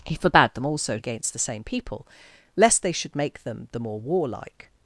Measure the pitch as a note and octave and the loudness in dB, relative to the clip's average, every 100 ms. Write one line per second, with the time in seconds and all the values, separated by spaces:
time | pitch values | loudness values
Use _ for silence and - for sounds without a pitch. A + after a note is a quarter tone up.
0 | - D#3+ F3+ E3 B2+ - C#3 D3+ - G#2+ | -6 -2 6 8 6 2 -4 -4 -4 -4
1 | B2+ A2+ - - - A2 - B3 - - | -6 -6 -6 -4 -6 -6 -6 -6 -6 -12
2 | - - - - _ - A3+ - F#3+ D#3+ | -12 -20 -20 -20 _ 4 4 4 0 -4
3 | D3 D3 D3 - B2+ A2 A#2 A#2+ A#2 G#2+ | -6 -4 -4 -6 -10 -10 -10 -8 -6 -8
4 | A#2+ F3+ C#3+ G#2 - _ - _ | -2 -2 -2 -6 -12 _ -20 _